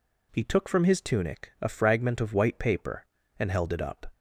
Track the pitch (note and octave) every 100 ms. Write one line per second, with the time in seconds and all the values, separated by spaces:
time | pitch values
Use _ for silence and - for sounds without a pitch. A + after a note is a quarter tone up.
0 | _ _ _ - A2+ G3 - F#3 F3 F#3+
1 | - A2+ E2 - - _ - - A2 A2+
2 | B2 A#2+ A2 G2+ A2+ - B2 F#2+ - -
3 | _ _ _ _ G#2 F#2+ E2+ E2+ D2 -
4 | - _